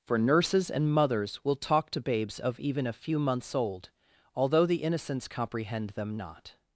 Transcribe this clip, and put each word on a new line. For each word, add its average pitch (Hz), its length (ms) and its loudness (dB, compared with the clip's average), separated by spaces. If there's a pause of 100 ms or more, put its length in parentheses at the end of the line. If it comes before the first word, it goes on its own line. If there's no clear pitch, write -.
For 120 140 2
nurses 165 540 4
and 151 200 2
mothers 131 540 0
will 143 100 2
talk 156 360 0
to 139 100 -6
babes 110 380 -2
of 123 200 -2
even 139 280 -2
a 117 60 -4
few 156 260 -4
months 127 340 -2
old, 104 380 -4 (420)
although 139 320 4
the 175 160 0
innocents 147 460 -2
comprehend 110 640 -4
them 107 260 -6
not! 85 380 -12 (200)